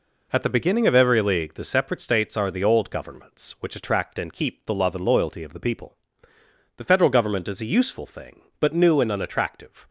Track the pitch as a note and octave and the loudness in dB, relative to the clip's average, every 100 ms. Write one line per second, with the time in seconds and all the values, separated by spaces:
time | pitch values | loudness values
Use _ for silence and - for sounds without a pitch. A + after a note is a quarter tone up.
0 | _ _ _ - B2+ A2+ E3+ A3+ A3 B2+ | _ _ _ -4 0 0 0 2 4 4
1 | B2+ A#2+ G#2 F2+ D#2+ - E2 C3 - F2+ | 4 4 2 0 -2 -8 -2 -2 -2 -8
2 | - A2+ G#2+ A2 G2 F#2 G2+ A2+ - E2+ | -2 -2 0 -2 -2 0 2 2 0 -8
3 | D2 - - - - - - - - G#2 | -8 -16 -20 -10 -10 -8 -10 -10 -2 -2
4 | - - E2 - A2+ _ - G2 F#2 F2 | -2 -8 -8 -6 -6 _ -6 -2 -2 0
5 | G2 B2 E2 F2 D#2 E2 A#2+ A#2 - _ | 0 0 0 -6 -12 -6 -6 -6 -12 _
6 | _ _ _ _ _ _ _ _ A#2+ F#3 | _ _ _ _ _ _ _ _ 0 4
7 | E3 A#2+ G#2+ G2 F2 G2 A2+ A3+ - - | 6 4 2 -2 -4 -6 -2 0 0 -4
8 | D2+ - B1+ - _ _ D3 E3 F3 D3+ | -12 -14 -18 -20 _ _ 0 4 4 4
9 | A2+ G2+ F2+ - G#2 - - - - | 2 0 -2 -2 -4 -6 -20 -20 -20